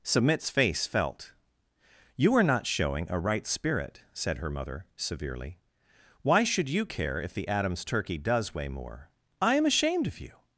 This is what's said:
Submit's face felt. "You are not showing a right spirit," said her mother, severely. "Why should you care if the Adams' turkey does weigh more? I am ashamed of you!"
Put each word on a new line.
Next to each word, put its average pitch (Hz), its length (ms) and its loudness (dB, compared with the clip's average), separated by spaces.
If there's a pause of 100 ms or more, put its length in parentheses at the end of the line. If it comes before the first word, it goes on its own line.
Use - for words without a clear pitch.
Submit's 135 460 4
face 117 380 2
felt. - 460 -2 (800)
"You 180 180 4
are 247 100 6
not 135 220 4
showing 73 420 0
a 90 120 0
right 107 260 -2
spirit," - 560 -4 (120)
said 76 260 -4
her 80 100 -4
mother, 69 460 -6
severely. 67 640 -6 (640)
"Why 175 200 4
should 190 240 0
you 190 200 -2
care 76 340 -2
if 85 140 -8
the 98 120 -4
Adams' 101 380 -2
turkey 98 320 -2
does 110 380 -2
weigh 73 140 -4
more? 64 420 -10 (300)
I 226 140 4
am 302 100 2
ashamed 311 420 2
of - 140 -8
you!" 123 100 -10 (280)